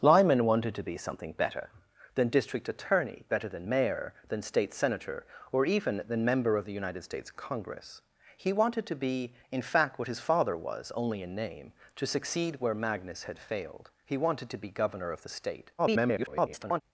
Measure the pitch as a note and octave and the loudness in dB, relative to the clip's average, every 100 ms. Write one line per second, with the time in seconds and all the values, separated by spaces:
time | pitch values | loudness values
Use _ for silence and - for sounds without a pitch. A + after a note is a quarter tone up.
0 | C#3+ F3 F#3+ B2+ A2+ A2+ A2+ G#2 F2+ E2+ | 10 10 8 6 6 4 2 -4 -6 -6
1 | - - D#2+ - D#2+ - - - _ _ | -8 -8 -12 -2 -2 -2 -10 -18 _ _
2 | - - A#2+ C#3 - B2 - - - F#3+ | -6 0 4 4 2 -6 -6 -8 0 2
3 | B2 - - G#2+ G#2+ F2+ F#2 C3 A#2+ D#2+ | 2 -8 -4 -2 -2 -6 0 2 2 0
4 | C#2+ - - A2 - A#2+ G2+ - C3+ G2+ | -6 -12 -6 -6 0 0 0 0 -2 0
5 | - C#2 - - - C3 C#3+ G#3 E3+ G2+ | -6 -8 -10 -20 -2 0 2 2 0 -2
6 | - A2+ A2+ C3 A#2 G#2+ G2+ G2+ F#2+ F2+ | -2 0 2 2 2 2 0 -6 -4 -6
7 | - C2+ - - - B2 F#2 F#2+ - - | -8 -8 -8 -14 -8 -8 -6 -12 -14 -20
8 | _ _ - - F#3 G3 A3+ A#3 - D3 | _ _ -20 -6 -2 2 2 0 -4 -4
9 | C3 B2+ B2 - _ C3 B2 E3 D#3 - | -2 -2 -4 -10 _ -4 2 4 4 0
10 | B2 A2+ - E3 A#2+ E2 C2 G#1+ - - | -4 -4 2 4 4 0 -4 -6 -6 -2
11 | A#2+ G#2 F2+ F#2+ A2 D2+ C2+ _ - - | -2 -2 -6 -6 -6 -8 -16 _ -20 -6
12 | C3+ C#3 C#3+ E3+ E3+ C#3+ B2 A2 A2+ G#2 | -2 -2 -2 -2 -2 0 -2 0 -2 -2
13 | F#2 E2+ - E2+ - G#2+ D#2+ - - _ | -6 -10 -10 -10 -6 -6 -6 -12 -20 _
14 | _ C3+ E3 C#3+ B2 A2 G2+ - G#2+ G2 | _ 0 0 0 -6 -8 -8 0 0 0
15 | F2 D#2+ - - - D2 - - F3 A3 | -6 -6 -10 -8 -6 -8 -12 -2 2 4
16 | B2 G3 - - D3+ - G3+ F3 _ | 2 0 -2 0 -2 -2 -4 -4 _